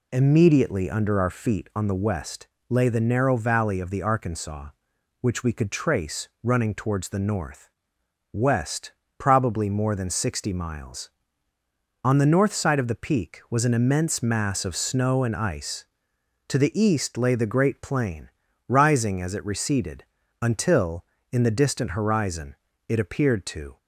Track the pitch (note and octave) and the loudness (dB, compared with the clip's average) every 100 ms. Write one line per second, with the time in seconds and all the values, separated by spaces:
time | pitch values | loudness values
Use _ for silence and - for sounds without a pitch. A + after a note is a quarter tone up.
0 | _ C3 C#3 D#3 E3+ D3 A2 F#2+ F2 G2+ | _ 2 4 8 8 8 4 -2 -2 0
1 | G#2+ G2+ F#2 - C3+ G2 - G#2+ G#2 F#2 | 0 2 0 -2 -2 -2 -4 -4 -2 0
2 | G#2+ E2+ - - - _ _ B2 B2+ A2+ | -2 -4 -6 -16 -20 _ _ 0 2 2
3 | A2+ B2 C3+ B2+ A2+ A#2 A2 F#2+ F2+ G2 | 0 2 2 0 2 2 2 -2 -4 -4
4 | F#2 A2+ F#2 E2 - D2 C#2+ _ _ _ | -2 -2 -4 -8 -10 -12 -14 _ _ _
5 | _ _ B2 - B2 - G#2+ - - B2+ | _ _ -4 0 -4 -2 -4 -4 -2 -2
6 | D2+ - - _ A2+ B2 A2 G2 A2 G2+ | -2 -10 -12 _ -2 0 0 -4 -4 -4
7 | - G2+ G2+ G2+ C#2+ - _ _ _ _ | -4 -4 -2 -2 -6 -14 _ _ _ _
8 | _ _ _ F#2+ C3 A2+ D2 - - _ | _ _ _ -2 0 0 -2 -10 -12 _
9 | _ _ C#3 C3+ B2+ G#2+ G2+ G2+ G#2+ G2 | _ _ 4 4 4 0 -2 0 0 -2
10 | F2+ - B2+ - G#2+ F2+ E2 D2+ B1+ B1 | -4 -4 -4 -4 -6 -4 -6 -8 -12 -14
11 | - _ _ _ _ _ _ _ _ _ | -16 _ _ _ _ _ _ _ _ _
12 | B2+ C#3+ C#3+ E3+ G#3 - E3 C#3+ A#2+ A2+ | 2 4 6 4 2 2 0 0 0 -6
13 | - C#3+ E2+ - _ A#2+ A#2+ A#2 B2 C#3+ | -2 -2 -2 -12 _ -2 0 2 2 2
14 | D#3+ - A#2 A2+ G2+ F#2+ F#2+ - - C3 | 0 -2 -2 0 -2 -4 -6 -6 -4 -2
15 | B2+ C3 B2 G2+ G#2+ D2+ - - _ _ | 0 0 -2 -2 -4 -6 -10 -12 _ _
16 | _ _ _ _ - C#3 C#3 F#3 A3 D3 | _ _ _ _ -4 0 2 4 2 2
17 | - - B2 A#2+ A2+ B2+ C3+ - - C3+ | -2 0 0 2 0 2 0 -2 -6 -4
18 | A2 D#2 B1+ _ _ _ - B2+ D3 C#3+ | -4 -6 -16 _ _ _ 0 4 4 4
19 | A2+ F#2 F2+ G2 F2 F#2+ - C#3 E2 C#2+ | 0 -2 -4 -6 -6 -6 -2 -2 -2 -12
20 | _ _ _ _ A#2 A2 - D#3 F2 E2+ | _ _ _ _ -2 0 2 2 2 -6
21 | _ _ _ B2 A#2 G#2+ C#3+ - A2 F2+ | _ _ _ 0 2 2 0 0 -6 -2
22 | G#2+ A2 G2+ E2 C#2+ - _ _ - A2 | 0 0 -2 -6 -12 -16 _ _ -4 -2
23 | G2+ - C#3+ A2 - - C#2+ - | -2 0 2 2 -4 -12 -14 -16